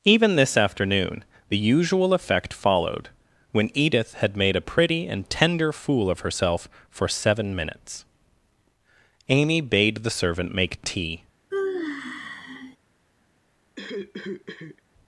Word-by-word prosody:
Even 215 -1 +7
this 135 -3 +4
afternoon 100 -2 +1 0.3
the 105 - +1
usual 170 - +3
effect 180 -1 0
followed - - 0 0.4
when 110 0 +1
Edith 140 -6 +1
had 105 -2 -2
made 95 -1 +3
a - - 0
pretty 170 0 +1
and 95 0 -7
tender 160 -1 +2
fool 125 -10 -1
of 90 - -4
herself 85 0 -2 0.2
for - - -3
seven 105 -2 0
minutes. 80 -4 -8 1.2
Amy 150 +5 +4
bade 110 -4 +2
the 115 - -2
servant 90 -3 -2
make 90 -3 -1
tea. 80 +1 -5
110 Hz, 105 wpm, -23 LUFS, 95-160 Hz, 1.2 s, Even